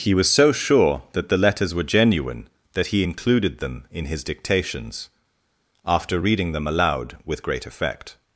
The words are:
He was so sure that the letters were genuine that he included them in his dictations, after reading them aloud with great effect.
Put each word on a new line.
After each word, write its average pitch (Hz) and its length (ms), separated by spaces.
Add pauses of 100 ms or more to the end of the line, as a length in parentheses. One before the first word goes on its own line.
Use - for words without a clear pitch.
He 98 120
was 92 160
so 147 200
sure 92 520 (100)
that 90 160
the 98 80
letters 95 380
were 85 80
genuine 78 640 (260)
that 90 140
he 101 160
included 92 580
them 62 320
in 85 140
his 73 180
dictations, 76 840 (760)
after 87 320
reading 95 340
them 76 140
aloud 76 600
with 78 180
great 65 240
effect. - 480 (200)